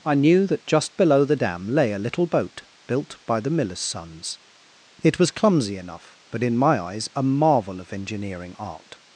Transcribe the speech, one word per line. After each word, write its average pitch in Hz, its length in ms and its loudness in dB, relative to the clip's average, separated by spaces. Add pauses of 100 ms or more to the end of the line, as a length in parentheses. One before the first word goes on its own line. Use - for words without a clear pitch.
I 151 120 0
knew 170 320 6
that 165 180 -4
just - 320 0
below 143 280 6
the 143 100 2
dam 98 340 -4
lay 131 220 2
a 101 80 -4
little 120 260 -2
boat 147 380 -2 (240)
built 139 400 -4
by 113 120 0
the 120 120 -4
miller's 117 280 -2
sons. 82 600 -10 (640)
It 160 160 4
was 180 100 4
clumsy 135 480 2
enough, 87 400 -16 (140)
but 113 100 -4
in 120 160 0
my 131 240 4
eyes 95 340 -8
a 143 60 -2
marvel 135 580 2
of 92 140 -12
engineering 98 640 -8
art. 90 440 -14 (140)